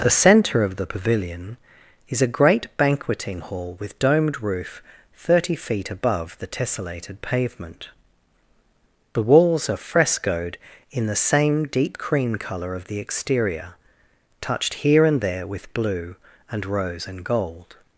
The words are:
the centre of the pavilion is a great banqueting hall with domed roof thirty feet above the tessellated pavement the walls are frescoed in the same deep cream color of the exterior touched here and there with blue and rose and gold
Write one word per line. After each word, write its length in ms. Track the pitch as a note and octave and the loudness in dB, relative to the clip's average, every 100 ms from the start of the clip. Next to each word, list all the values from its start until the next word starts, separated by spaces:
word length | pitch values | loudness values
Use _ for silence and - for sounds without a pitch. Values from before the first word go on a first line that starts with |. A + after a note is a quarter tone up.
the 80 | B2 | 2
centre 540 | - F3+ A3 G#3 A#2+ | 6 8 8 6 2
of 140 | G2+ F#2+ | 0 -2
the 100 | |
pavilion 720 | F#2 F#2+ G2+ A2+ F2 F2 F#2 A#2+ _ - - _ _ | -6 -4 0 0 -2 -8 -12 -14 _ -20 -20 _ _
is 140 | A#2+ | -2
a 100 | B2+ | 0
great 360 | - D3 A3+ - - | 4 4 4 -2 0
banqueting 640 | C#3+ C#3+ - A2 - F2+ | 0 0 -2 -6 -6 -10
hall 360 | - F#2 F2+ F2 | -8 -8 -8 -8
with 180 | G#2 - | -12 0
domed 420 | C3 D3+ D#3 C3+ | 2 4 2 -2
roof 400 | G#2 F#2 F2 - - - _ | -4 -4 -6 -14 -20 -20 _
thirty 440 | _ - E3+ - D#3+ | _ 2 2 2 -6
feet 340 | - G#2+ F#2 | -2 -4 -4
above 460 | F#2+ B2 F#2 E2 - | -2 0 0 -4 -10
the 80 | F#2+ | -12
tessellated 760 | - B2 - F2 E2+ - G2 | -6 -6 -4 -8 -10 -12 -12
pavement 680 | - B2+ B2 - E2 E2 - _ _ _ _ _ _ _ _ _ _ _ _ | -4 -2 -2 -6 -16 -14 -20 _ _ _ _ _ _ _ _ _ _ _ _
the 100 | - | -4
walls 460 | G#2+ D3+ F3 D#3+ - | 8 8 8 2 -2
are 80 | G2 | -4
frescoed 800 | - E3+ D3+ - G#2 E2+ F2 - - - _ | 0 2 2 0 -2 -2 -4 -10 -20 -20 _
in 180 | B2+ G#2+ | -2 -2
the 100 | G2+ | 0
same 480 | - D3 D3+ D3+ | 2 2 4 2
deep 340 | D3+ C3 D#3 - | 0 0 -2 -4
cream 380 | - D3 B2 A2 | -2 0 0 -4
color 380 | - F#2 F2+ | -6 -6 -6
of 120 | F#2 F2 | -6 -6
the 140 | G#2 | -8
exterior 760 | - - - C3 G#2+ D#2+ E2+ - _ _ _ _ _ _ | -6 -8 0 0 0 -2 -10 -18 _ _ _ _ _ _
touched 340 | - A#2+ - - C#3+ | -6 -4 -4 -2 4
here 180 | D3+ | 6
and 160 | D#3+ D3 | 6 2
there 280 | G2 F#2 F#2 | -2 -4 -6
with 240 | G2 - | -10 -6
blue 420 | - A2 F2+ F2 G2 _ _ _ | -4 -2 -2 -6 -14 _ _ _
and 160 | A2 | -8
rose 440 | F#2+ G2+ F#2 E2+ - | -4 -2 -4 -6 -10
and 160 | F#2+ | -10
gold 500 | F2 A#2+ F2+ E2 F2 - _ | -2 -2 -2 -8 -20 -20 _